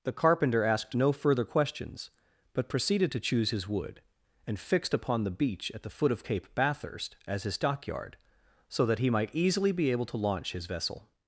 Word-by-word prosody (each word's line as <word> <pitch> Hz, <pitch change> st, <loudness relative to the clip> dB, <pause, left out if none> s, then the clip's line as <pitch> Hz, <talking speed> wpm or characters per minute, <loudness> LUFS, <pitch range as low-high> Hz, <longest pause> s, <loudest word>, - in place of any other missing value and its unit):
The 130 Hz, -, -3 dB
carpenter 150 Hz, -9 st, +4 dB
asked 110 Hz, +2 st, +1 dB
no 135 Hz, +3 st, +5 dB
further 140 Hz, -3 st, +2 dB
questions, 150 Hz, +5 st, -2 dB, 0.4 s
but -, -, -2 dB
proceeded 190 Hz, +6 st, +2 dB
to 125 Hz, -, -3 dB
choose 115 Hz, -2 st, +2 dB
his 100 Hz, -4 st, -3 dB
wood, 105 Hz, -1 st, -5 dB, 0.5 s
and 105 Hz, -, -3 dB
fixed 180 Hz, -, 0 dB
upon 115 Hz, -4 st, 0 dB
the 100 Hz, -, -2 dB
beach 95 Hz, 0 st, -2 dB
at -, -, -11 dB
the -, -, -9 dB
foot -, -, +2 dB
of -, -, -7 dB
Cape -, -, -4 dB
Bathurst 145 Hz, +2 st, -1 dB
as 100 Hz, +1 st, -4 dB
his 100 Hz, -, -1 dB
dockyard, 140 Hz, -1 st, -3 dB, 0.5 s
so -, -, +2 dB
that 115 Hz, -1 st, +2 dB
he 130 Hz, +1 st, +2 dB
might 110 Hz, +2 st, 0 dB
easily 185 Hz, +4 st, +3 dB
be 165 Hz, -7 st, +2 dB
able 120 Hz, -1 st, 0 dB
to 120 Hz, -, -7 dB
launch 100 Hz, -3 st, -1 dB
his 85 Hz, -2 st, -7 dB
vessel. 85 Hz, -1 st, -5 dB
125 Hz, 195 wpm, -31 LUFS, 105-145 Hz, 0.5 s, no